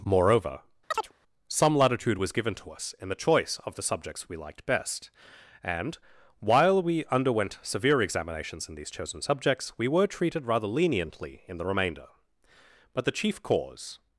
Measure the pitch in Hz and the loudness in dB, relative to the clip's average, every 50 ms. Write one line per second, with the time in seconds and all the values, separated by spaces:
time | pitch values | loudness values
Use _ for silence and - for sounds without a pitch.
0 | - 101 98 92 90 98 117 - - 71 67 - _ _ _ _ _ _ - - | 0 4 4 6 6 6 6 4 2 -2 -8 -10 _ _ _ _ _ _ -4 -4
1 | - - _ _ _ _ _ _ _ _ - - 160 156 151 143 135 127 123 110 | -4 -6 _ _ _ _ _ _ _ _ 0 4 4 4 6 6 6 6 4 2
2 | - 123 104 92 95 90 - 117 110 117 95 - - 80 78 - - - - _ | 0 0 0 0 0 0 0 -2 -2 -2 -6 -6 -12 -18 -14 -12 -12 -12 -12 _
3 | 92 92 95 - - 156 165 127 85 - - - - 113 - - - - 107 85 | -8 -8 -6 -2 2 4 4 4 2 0 -8 -8 -10 -12 -10 -6 -4 -4 -4 -4
4 | - 80 71 - - - 90 80 78 78 - - _ - 131 95 - - - - | -4 -10 -12 -12 -12 -10 -10 -10 -10 -12 -14 -10 _ -2 -2 -2 -2 -6 -10 -10
5 | - - _ _ - - - - - - - - - 90 87 85 90 147 170 - | -12 -16 _ _ -20 -20 -20 -20 -20 -20 -20 -10 -6 -6 -4 -4 -4 -6 -8 -10
6 | _ - - - - - _ _ - 98 113 135 160 190 190 190 175 170 170 160 | _ -20 -20 -20 -20 -20 _ _ 2 4 6 6 6 6 4 2 2 0 -2 -2
7 | - - 131 127 131 131 120 107 101 95 - - - - - 101 104 139 147 131 | -2 0 0 2 2 2 2 2 0 0 -4 -12 -10 -6 -6 0 2 4 4 4
8 | 104 87 - 92 80 85 80 78 78 - - 80 - - 80 76 73 - - - | 2 0 -2 -4 -4 -4 -6 -8 -8 -10 -10 -10 -12 -12 -12 -12 -12 -12 -10 -10
9 | 85 - - 78 - - 143 139 - 147 131 - - - - - 117 127 151 180 | -10 -10 -8 -8 -2 -2 -2 0 0 -2 0 0 -4 -12 -4 -2 -2 2 4 2
10 | 202 196 - - 180 165 - 165 135 117 113 117 107 98 110 147 180 175 135 92 | 2 2 0 -2 -2 -2 -2 -4 -2 0 0 0 0 0 0 2 2 2 2 0
11 | 85 78 - - 85 82 - - _ - 90 82 85 92 98 98 95 90 80 - | -2 -4 -6 -12 -12 -12 -12 -16 _ -14 -8 -6 -2 0 0 0 0 0 -2 -6
12 | 69 - _ _ _ _ _ _ _ _ _ - - - _ _ _ _ _ 131 | -14 -20 _ _ _ _ _ _ _ _ _ -20 -20 -20 _ _ _ _ _ -2
13 | 127 143 131 - - 214 - - - - 113 82 65 67 64 - - - - - | -2 -2 -2 0 -2 -2 -2 -4 0 0 2 2 0 -4 -14 -16 -16 -16 -16 -18
14 | _ _ _ | _ _ _